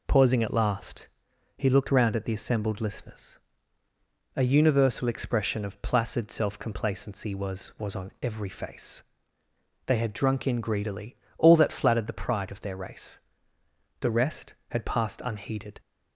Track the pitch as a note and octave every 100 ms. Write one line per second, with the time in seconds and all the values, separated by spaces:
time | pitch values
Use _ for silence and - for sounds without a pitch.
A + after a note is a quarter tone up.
0 | - C3+ C3 A#2+ A2+ A2+ G#2+ G2 - -
1 | - _ _ _ _ - C3+ C3+ - C3+
2 | A#2 A2 A#2+ A2 - A#2 G#2+ G2+ A2 -
3 | - - - - _ _ _ _ _ _
4 | _ _ _ - B2+ C#3+ D#3 C#3 C3+ -
5 | A#2+ A2+ - A2+ - A2+ G2+ - - B2
6 | A2+ B2+ G#2+ - G#2 - A#2 G#2 G#2+ G2
7 | - - G#2+ G2 G2 F#2 - - G#2 G2+
8 | F#2+ _ A#2+ A2 G2+ - F#2 - - -
9 | _ _ _ _ _ _ _ _ - A#2
10 | A#2 G#2 C3+ C3+ - A#2+ A2+ G#2 G#2 G2
11 | G#2+ _ _ - E3 E3 D3 - B2+ A#2
12 | G#2+ - - G#2+ F#2+ G2+ G2+ F#2+ F#2 -
13 | - - _ _ _ _ _ _ _ _
14 | A#2+ A2+ C#3 - - - _ A#2 - B2
15 | A2 - A#2+ G#2 - A2 G#2 - _ _
16 | _